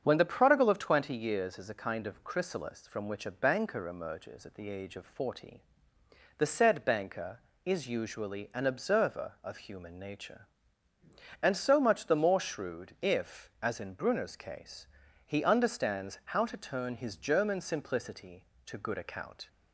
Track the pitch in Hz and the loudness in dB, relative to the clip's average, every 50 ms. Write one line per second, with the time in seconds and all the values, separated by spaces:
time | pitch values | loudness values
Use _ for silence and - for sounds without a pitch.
0 | _ 143 151 156 170 - - - 247 269 294 269 262 214 190 - - - 160 147 | _ 6 6 6 6 2 6 6 8 8 8 8 8 4 4 2 2 2 2 2
1 | 135 - 135 113 110 113 107 98 92 92 - - 92 104 107 - - 117 113 113 | 2 0 -6 -4 0 0 0 0 -2 -4 -6 -10 -12 -12 -12 -6 -4 -2 -2 -2
2 | 107 131 - - - - - 180 175 - - 104 76 - - - - - - 110 | -4 -6 -8 -10 -12 -4 -4 -4 -4 -2 -6 -6 -8 -8 -10 -14 -20 -8 -8 -6
3 | 104 104 107 - - 104 90 _ - 131 165 208 220 - - 117 90 85 87 87 | -4 -4 -6 -6 -6 -10 -4 _ 2 2 4 2 0 -2 -4 -6 -6 -6 -8 -6
4 | 85 80 78 82 - - - - - - _ - 107 104 101 95 95 90 - 95 | -8 -8 -8 -8 -10 -16 -16 -16 -16 -16 _ -10 -8 -8 -8 -8 -8 -10 -12 -14
5 | 90 - - - 139 120 - - - - - - _ _ _ _ _ _ _ _ | -16 -14 -8 -6 -6 -6 -6 -8 -14 -16 -18 -20 _ _ _ _ _ _ _ _
6 | _ _ - - - - _ - 151 147 - - 233 226 190 143 - 135 113 104 | _ _ -20 -20 -20 -20 _ 0 0 0 4 6 6 6 6 4 2 0 0 2
7 | 98 95 - 98 87 90 104 - _ _ _ _ _ 180 190 175 131 127 120 113 | 0 -6 -8 -8 -8 -8 -10 -12 _ _ _ _ _ -2 -2 -2 -2 -4 -4 -2
8 | 113 104 - 117 107 98 98 101 104 - - 123 135 135 131 123 - - 196 220 | -4 -4 -4 -6 -6 -6 -6 -8 -10 -8 -6 0 0 0 0 -2 0 2 4 4
9 | 208 139 - - 67 - - _ - 92 - - - - 101 92 87 82 85 90 | 4 2 0 -6 -8 -8 -10 _ -12 -12 -12 -12 -12 -12 -12 -12 -12 -12 -12 -12
10 | 95 101 101 - - - - - 104 _ _ _ _ _ _ _ _ _ _ _ | -10 -12 -10 -12 -14 -16 -16 -20 -20 _ _ _ _ _ _ _ _ _ _ _
11 | _ - - - - - - - - 185 202 - - - 277 302 269 233 202 - | _ -20 -20 -20 -20 -20 -8 2 2 2 2 2 4 6 6 6 8 4 4 2
12 | - - 165 151 156 170 190 185 - - - - 98 90 82 82 92 - - _ | 4 2 4 4 6 4 4 4 0 -4 -6 -6 -6 -6 -6 -8 -12 -14 -10 _
13 | 170 196 175 104 87 - - - - - _ _ - 117 117 - 107 95 95 - | 0 2 2 0 0 -4 -14 -20 -20 -20 _ _ -4 -4 -2 -4 -8 -10 -8 -2
14 | 160 226 247 165 98 - - _ - - - - - - - - - - - - | -2 0 0 0 -4 -6 -10 _ -12 -12 -12 -12 -12 -18 -18 -20 -20 -20 -20 -20
15 | - - _ - _ _ 151 147 - 170 208 247 240 226 - - 131 110 101 98 | -20 -20 _ -20 _ _ -2 2 4 4 4 4 4 0 0 0 0 0 0 -2
16 | 95 98 - - _ - - 185 226 226 - 208 - - 139 127 123 123 123 107 | -4 -8 -12 -14 _ -2 0 0 0 0 -4 -12 -10 -6 -6 -4 -4 -4 -6 -6
17 | 127 113 95 - - 135 147 180 214 214 202 185 - - 170 147 135 - 135 120 | -6 -8 -8 -6 -2 2 2 2 2 0 -2 -4 -4 -4 -4 -4 -2 -2 -2 -2
18 | - - 101 - - 92 87 92 _ _ _ _ _ - - 101 - 113 101 87 | -2 -4 -12 -12 -14 -16 -18 -18 _ _ _ _ _ -12 -10 -8 -4 -4 -4 -4
19 | 87 - - 95 - - - - - - _ _ _ _ | -6 -8 -8 -8 -10 -10 -12 -18 -20 -20 _ _ _ _